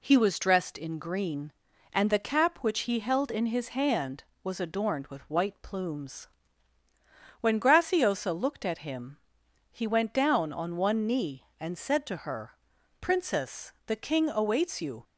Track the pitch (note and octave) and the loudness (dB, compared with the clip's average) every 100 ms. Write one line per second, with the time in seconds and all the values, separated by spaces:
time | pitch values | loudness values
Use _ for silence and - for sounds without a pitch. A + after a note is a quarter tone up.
0 | - C4+ G#3+ - F#3+ F#3 - - D#3+ D#3+ | 6 6 6 2 4 4 2 -8 -6 -6
1 | E3 F#3+ F#3+ D3 D3 _ _ _ _ - | -4 -4 -2 -4 -8 _ _ _ _ 0
2 | G#3 G#3 - D4 E4+ - A3+ G#3+ - A#3+ | 2 2 2 2 2 0 -2 -2 -2 -2
3 | G#3+ C4 C#4 G#3+ A#3 A#3+ A#3+ B3+ C#4+ G3 | 0 0 0 -2 0 -2 -4 -2 0 0
4 | C3+ C3+ _ _ F#3+ F#3 E3+ F#3 G#3+ D3 | -2 -8 _ _ -8 -4 -4 -2 -2 -2
5 | C#3 C#3 - D#3 G3 _ - F#3+ F#3 D3 | -6 -12 -2 0 0 _ -8 -4 -4 -4
6 | C#3 - - _ _ _ _ _ _ _ | -8 -12 -18 _ _ _ _ _ _ _
7 | _ - - - A3+ A3 B3+ D#4+ E4 F4 | _ -20 -20 -2 0 2 6 6 6 2
8 | A3+ G3 G3 E3+ C4 - G3 D#3+ D#3 C3 | 2 2 -2 -2 -2 -2 -6 -4 -6 -8
9 | B2 C#3+ _ _ _ _ _ - A3 A3+ | -10 -16 _ _ _ _ _ -6 0 0
10 | A3+ - C#4+ B3 D#3 D3 E3+ E3+ G3 A3 | 0 0 2 2 0 -4 -6 0 2 2
11 | G#3+ C4 E3+ C3 _ _ D#3+ F3+ - D4 | 0 0 -2 -6 _ _ -8 -6 0 -2
12 | - F3+ D#3+ A#2+ G#2+ _ _ _ _ _ | 0 -8 -6 -6 -8 _ _ _ _ _
13 | - F#4 - E3 C3 - - _ - A3 | -2 0 0 -2 -2 -12 -16 _ -6 -6
14 | - D#4+ D#4 G#3+ G#3+ A#3+ F4 - D3+ A#2 | 0 2 2 0 0 0 0 -4 -6 -8
15 | - | -14